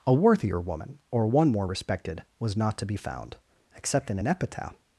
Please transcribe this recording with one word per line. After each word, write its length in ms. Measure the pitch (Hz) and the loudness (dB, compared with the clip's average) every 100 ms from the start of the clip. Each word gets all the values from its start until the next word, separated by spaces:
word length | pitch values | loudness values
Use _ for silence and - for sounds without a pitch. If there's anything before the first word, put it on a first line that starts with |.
| - | 4
A 60 | |
worthier 460 | 131 220 214 101 90 | 6 6 4 2 -2
woman, 400 | 85 78 73 - _ | -4 -8 -10 -18 _
or 160 | 120 107 | 0 4
one 240 | 135 160 | 4 4
more 160 | 104 | 2
respected, 580 | 95 95 - 95 - 85 - _ | -2 -4 -4 -4 -4 -10 -12 _
was 160 | 113 | -4
not 220 | 98 107 107 | 0 -2 -2
to 80 | |
be 120 | 104 101 | -6 -6
found, 400 | - 65 57 - _ _ _ | -6 -10 -12 -18 _ _ _
except 360 | - - 143 - | -10 -2 -2 -2
in 80 | 98 | -2
an 100 | 107 | -2
epitaph! 480 | 180 - - - - _ | -2 -4 -6 -12 -14 _